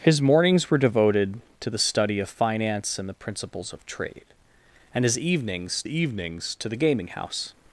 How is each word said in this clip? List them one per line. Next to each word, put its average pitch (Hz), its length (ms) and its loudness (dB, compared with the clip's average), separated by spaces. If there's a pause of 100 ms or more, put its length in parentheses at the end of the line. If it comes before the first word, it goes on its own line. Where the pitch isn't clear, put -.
His 156 180 6
mornings 165 520 4
were 151 80 4
devoted 107 600 4 (180)
to - 100 -6
the 110 80 -6
study 107 420 0
of 98 80 -4
finance 110 720 -2
and 98 100 -8
the 95 60 -10
principles - 580 -10
of - 140 -18
trade, - 380 -10 (720)
and 123 100 2
his 117 100 2
evenings 120 680 -4
evenings 110 760 -4
to - 100 -8
the 110 80 -6
gaming 127 320 0
house. - 460 -10 (200)